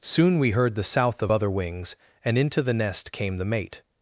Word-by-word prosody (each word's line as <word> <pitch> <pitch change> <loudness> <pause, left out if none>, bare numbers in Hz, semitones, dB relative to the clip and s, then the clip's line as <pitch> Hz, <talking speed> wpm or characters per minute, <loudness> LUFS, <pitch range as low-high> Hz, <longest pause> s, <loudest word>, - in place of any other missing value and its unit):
Soon 170 +1 +4
we 130 -4 +3
heard 120 0 +1
the 105 - -3
south 120 +4 +2
of 110 0 +2
other 110 -2 +2
wings 90 -2 -3 0.3
and 120 +1 +1
into 150 +3 +2
the 125 -3 -1
nest 105 -5 -1
came 95 -2 -5
the 90 - -5
mate. 110 -5 -5
110 Hz, 225 wpm, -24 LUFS, 95-125 Hz, 0.3 s, Soon